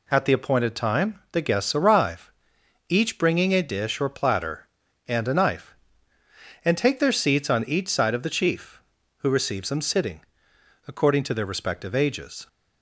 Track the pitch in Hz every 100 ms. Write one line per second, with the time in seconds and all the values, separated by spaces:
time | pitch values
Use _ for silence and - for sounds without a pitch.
0 | _ 139 139 131 - 127 117 110 113 117
1 | 208 208 _ 170 147 101 - 151 190 208
2 | 95 85 - _ _ _ _ _ _ 185
3 | 220 - 165 170 185 190 156 98 110 -
4 | 139 - 135 101 80 78 _ _ _ _
5 | - 120 113 156 180 82 - _ _ _
6 | _ _ _ - - - 165 175 247 269
7 | 277 - - 139 143 120 113 160 190 -
8 | 110 120 147 - 180 95 - - _ _
9 | _ _ 143 131 - 98 95 143 - -
10 | 113 80 _ _ _ _ _ _ - -
11 | 147 143 139 110 98 95 98 87 95 123
12 | 147 - 71 - - _ _ _